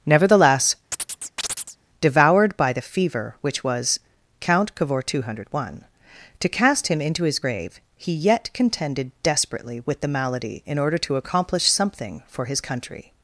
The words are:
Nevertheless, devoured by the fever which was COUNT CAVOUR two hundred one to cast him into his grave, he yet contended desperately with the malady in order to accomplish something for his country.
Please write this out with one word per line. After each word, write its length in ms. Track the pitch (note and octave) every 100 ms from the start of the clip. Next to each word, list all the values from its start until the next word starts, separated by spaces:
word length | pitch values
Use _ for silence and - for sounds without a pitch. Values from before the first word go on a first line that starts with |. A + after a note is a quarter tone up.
Nevertheless, 680 | - D3+ F#3+ G#3 D3+ C3+ - - _ - - - - - - - - - _ _
devoured 560 | D#3 D3 D3 F#3+ G#3+ -
by 160 | C3+
the 100 | B2+
fever 540 | - F#3+ F3+ A#2+ A2 -
which 240 | D3 -
was 340 | B2+ B2 B2 - _ _ _ _
COUNT 320 | - F3 G#3+
CAVOUR 280 | - D3 C3
two 200 | - D3
hundred 240 | A#2 A2 -
one 360 | D3 A2 - _ _ _ - - _
to 80 | F#3+
cast 400 | - E3 F#3+ -
him 140 | D#3
into 220 | D3+ D#3+
his 160 | E3 C#3
grave, 420 | C3+ G#2 E2+ - _ _
he 160 | -
yet 360 | D#3+ F#3 A3+ -
contended 580 | - B3 - D3+ C#3 C3 _
desperately 580 | E3 D3 - - A#2+ A#2+
with 160 | B2 C#3+
the 60 | D3
malady 560 | C#3+ C3 B2 A#2 G#2
in 120 | - D3
order 200 | C#3+ E3
to 180 | -
accomplish 560 | C3+ - F3+ F3+ F3 -
something 520 | - G3+ - G#2 - -
for 160 | -
his 140 | B2 C#3
country. 540 | - B2 - - - _